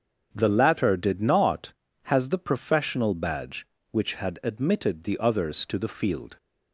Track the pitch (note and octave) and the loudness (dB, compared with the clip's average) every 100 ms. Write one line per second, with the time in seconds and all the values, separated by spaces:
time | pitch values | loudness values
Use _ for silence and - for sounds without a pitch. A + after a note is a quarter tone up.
0 | _ _ _ G#2+ A2 G#2 C#3+ D#3+ B2 F#2 | _ _ _ 0 2 6 4 4 2 2
1 | G2 F#2 A2 F3+ C#3 D#2 - _ _ _ | 0 0 2 4 2 0 -10 _ _ _
2 | - C3+ C3 F3+ - C3 - D#3 - C3 | 0 0 0 -6 -2 -4 2 0 0 -2
3 | A2 F2 E2+ D2 C2 - - _ _ A2 | 0 0 -2 -4 -8 -12 -14 _ _ -2
4 | G2+ - F#2+ F2 - G#2+ C#3+ G#3 A2 D#2+ | -2 -4 -6 -4 -8 -2 -2 0 0 -2
5 | E2 G2 A#2 G#2+ D#2+ D2 - G2+ G#2 - | -4 0 2 2 -2 -4 -4 -4 -4 -2
6 | G#2 D2 A#1 - _ _ _ | -2 -2 -8 -18 _ _ _